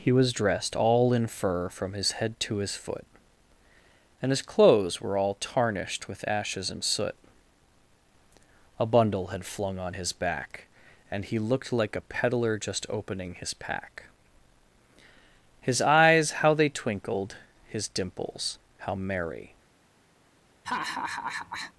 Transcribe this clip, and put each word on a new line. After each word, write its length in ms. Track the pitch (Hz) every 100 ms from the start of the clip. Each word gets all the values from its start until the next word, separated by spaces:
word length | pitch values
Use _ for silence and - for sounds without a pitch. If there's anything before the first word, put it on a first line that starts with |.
He 80 | 131
was 220 | 127 127
dressed 420 | 117 104 87 -
all 380 | - 113 120 123
in 140 | 120 113
fur 420 | - 101 87 90
from 240 | - 98
his 200 | 101 95
head 260 | - 117 113
to 160 | - 104
his 140 | 98
foot, 340 | - - - - _ _ _ _ _ _ _ _ _ _ _
And 120 | 131
his 100 | 135
clothes 580 | - - 208 110 92 -
were 160 | 104
all 220 | 98 101 101
tarnished 720 | - 135 117 98 87 - -
with 180 | 98 -
ashes 440 | 104 104 - 92
and 120 | -
soot; 320 | - - 95 - _ _ _ _ _ _ _ _ _ _ _ - _ _ _ -
A 60 | 113
bundle 400 | 117 110 98 90
had 180 | 98
flung 320 | - - 98 95
on 160 | 90
his 220 | 92 87
back, 540 | - 90 76 64 - - _ - - _
And 140 | 101
he 120 | 98 113
looked 360 | 107 131 -
like 240 | 123 107 110
a 160 | -
peddler 440 | - 123 120 117 110
just 300 | - 98 -
opening 440 | 107 98 95 90
his 200 | 87 -
pack; 500 | - - - - - - _ _ _ _ _ _ _ _ _ - - _ _ _ _
His 220 | - 123
eyes 500 | 113 156 160 160 151
how 220 | - 156
they 160 | 151 151
twinkled! 680 | - 123 98 - 101 98 - - _ -
his 220 | 113 -
dimples 680 | - 92 - - - - - _ _
how 180 | -
merry! 560 | 95 95 92 85 57 50 _ _ _ _ _ _ _ _ _ _ _ - 233 151 - - - - - - 113 117